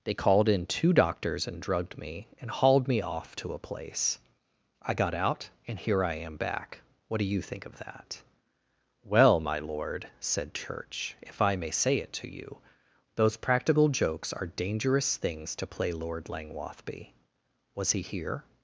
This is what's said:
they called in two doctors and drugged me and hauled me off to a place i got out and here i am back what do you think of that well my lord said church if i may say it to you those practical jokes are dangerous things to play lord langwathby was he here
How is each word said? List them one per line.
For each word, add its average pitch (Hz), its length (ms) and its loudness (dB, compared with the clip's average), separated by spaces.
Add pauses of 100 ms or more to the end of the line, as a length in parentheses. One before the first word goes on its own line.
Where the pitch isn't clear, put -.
they 107 100 -2
called 104 360 6
in 92 160 2
two - 280 2
doctors 85 540 2
and 85 140 -8
drugged 90 360 -2
me 82 300 -10 (120)
and 117 100 -10
hauled 135 380 4
me 123 140 2
off 85 360 -6
to 85 160 -6
a 78 60 -6
place - 600 -6 (640)
i 110 120 -2
got 87 200 2
out 98 360 0 (180)
and 107 100 -6
here 95 260 2
i 85 100 0
am 80 220 -8
back - 440 -6 (280)
what 110 100 -2
do 107 80 2
you 95 160 0
think - 240 -10
of - 140 -14
that - 420 -14 (840)
well 107 360 8
my 78 180 -2
lord 76 500 -6 (100)
said - 360 -4
church - 680 -10
if - 220 -4
i 101 140 4
may 82 140 -4
say 135 280 0
it - 160 -6
to - 140 -8
you 92 320 -12 (560)
those 110 200 4
practical 147 540 4
jokes 80 420 -2
are - 140 -4
dangerous 107 720 0
things 80 380 -4
to - 100 -6
play 90 260 -4
lord 82 360 -6
langwathby 78 840 -10 (640)
was 98 180 -2
he 101 80 0
here 92 460 -6 (180)